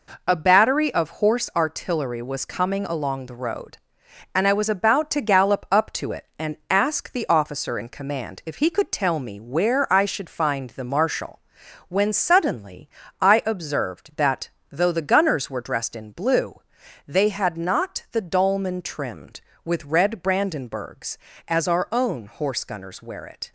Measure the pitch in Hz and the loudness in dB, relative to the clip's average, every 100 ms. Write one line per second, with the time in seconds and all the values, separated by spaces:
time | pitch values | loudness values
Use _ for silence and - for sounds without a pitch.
0 | - - - 175 165 185 226 285 302 170 | -20 -8 -2 2 6 6 6 2 0 0
1 | 156 - 214 233 - 175 156 - - 165 | -2 0 2 2 -2 0 0 -2 -2 -2
2 | 131 120 123 135 - - 185 196 202 160 | -2 -4 -4 -6 -6 -2 -2 -2 -4 -4
3 | 143 135 127 120 123 - - - _ _ | -2 -4 -8 -6 -6 -6 -10 -18 _ _
4 | _ - - 185 196 202 208 196 220 269 | _ -20 -4 0 2 2 0 2 4 2
5 | 311 294 220 190 196 202 - 202 214 - | 0 -2 4 4 4 0 2 2 2 -8
6 | 123 78 _ - 156 151 _ 190 254 - | -6 -6 _ -8 -6 -6 _ 2 2 -4
7 | - 247 - 160 147 143 - 117 117 - | -8 -8 2 2 2 -6 -4 -6 -6 -8
8 | 139 139 98 92 - - 320 339 294 - | -6 -6 -6 -10 -12 -2 0 2 -2 -2
9 | 185 160 123 101 120 139 214 262 277 190 | -2 0 -4 -8 -4 0 2 0 2 2
10 | 202 - 180 - 156 139 131 - 123 143 | 2 -4 -10 -2 0 0 -6 -8 -2 0
11 | 160 - - - _ _ - - - 185 | 0 -2 -10 -14 _ _ -20 -20 -6 -2
12 | 208 208 - 370 320 127 98 92 147 - | 0 -2 2 4 4 -4 -10 -16 -18 -20
13 | - _ 185 220 226 196 156 139 98 90 | -20 _ 4 4 4 -4 -2 0 -2 -4
14 | - - 143 131 - _ _ 143 175 165 | -12 0 2 2 -6 _ _ 0 0 0
15 | 147 262 330 160 - 131 117 123 - 117 | 4 4 4 0 -2 -6 -2 -4 -4 -10
16 | 107 107 214 247 104 - _ _ - - | -12 -4 2 2 0 -10 _ _ -20 -20
17 | - 160 208 185 190 165 170 226 370 - | -2 2 2 2 -2 0 -2 0 -2 -8
18 | - 226 180 185 190 196 190 180 - - | -6 -6 0 0 2 0 -2 -4 -8 -8
19 | 131 87 73 - _ _ - 170 143 160 | -8 -8 -14 -20 _ _ -4 -4 0 2
20 | 202 208 190 185 202 156 123 110 92 - | 2 0 -2 0 0 -4 -6 -6 -8 -12
21 | - - - - - 165 160 175 - 240 | -14 -14 -18 -20 -2 -2 2 0 0 0
22 | 254 135 101 - 147 123 - 107 95 - | 0 -2 -8 -4 -4 -4 -8 -10 -10 -14
23 | 117 98 80 - - | -10 -10 -10 -14 -14